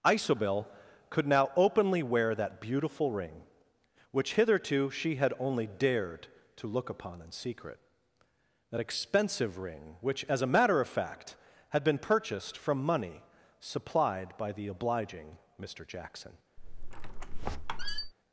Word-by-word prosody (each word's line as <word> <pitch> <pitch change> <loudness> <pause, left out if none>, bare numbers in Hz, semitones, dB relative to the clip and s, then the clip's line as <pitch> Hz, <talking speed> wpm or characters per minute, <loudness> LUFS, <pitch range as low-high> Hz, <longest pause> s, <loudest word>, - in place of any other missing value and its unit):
Isobel 105 - +3 0.4
could 160 -2 0
now 135 -1 +6
openly 190 -1 +5
wear 120 -4 +2
that 105 -2 -4
beautiful 140 +5 -1
ring 85 -5 -7 0.7
which 135 0 0
hitherto 190 -11 +4
she 160 +3 -2
had 135 -1 +2
only 125 -4 -1
dared 100 - -1 0.3
to - - -9
look 125 +3 -3
upon 90 -2 -11
in 80 +1 -19
secret 120 +3 -9 0.9
that 115 0 -2
expensive 120 - 0
ring 80 -4 -11
which, 135 +2 -2
as 135 -3 +1
a - - +3
matter 130 - +6
of - - 0
fact, - - -6 0.3
had 150 - +1
been 155 -1 +3
purchased 220 +7 0
from 145 -3 -1
money 140 - -1 0.4
supplied 95 -1 -1
by 105 -2 -4
the 105 0 -8
obliging 100 -6 -4 0.2
Mister - - -12
Jackson. - - -13
125 Hz, 130 wpm, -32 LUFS, 100-150 Hz, 0.9 s, now